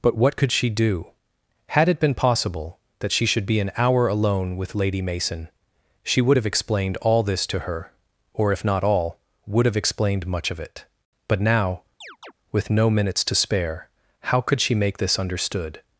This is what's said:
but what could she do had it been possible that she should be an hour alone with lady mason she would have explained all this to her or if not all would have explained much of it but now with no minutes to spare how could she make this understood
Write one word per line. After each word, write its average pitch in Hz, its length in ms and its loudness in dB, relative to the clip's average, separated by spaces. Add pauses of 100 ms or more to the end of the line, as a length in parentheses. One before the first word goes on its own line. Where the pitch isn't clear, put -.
but 120 140 2
what 120 220 2
could 131 160 0
she - 180 0
do 107 380 0 (600)
had 160 200 4
it 175 120 0
been 147 140 2
possible 87 680 -2 (200)
that 104 120 -4
she - 140 0
should 107 200 0
be 107 140 0
an 98 160 -2
hour 123 320 2
alone 98 480 0
with 92 200 -6
lady 98 260 0
mason 87 480 -6 (540)
she - 180 2
would 131 160 4
have 110 100 0
explained 98 560 -2
all 113 200 4
this 98 260 -2
to 90 120 -4
her 85 320 -8 (400)
or 101 200 0
if 92 120 -4
not 98 200 0
all 90 340 0 (280)
would 113 200 2
have 107 100 0
explained 101 500 0
much 90 240 -4
of 82 100 -8
it - 240 -14 (420)
but 101 140 0
now 104 420 2 (680)
with 107 200 -2
no 110 200 4
minutes 101 340 0
to - 100 -2
spare 85 540 -2 (320)
how 127 200 0
could 131 200 -2
she - 140 0
make 101 240 0
this - 220 -2
understood 90 640 -4 (180)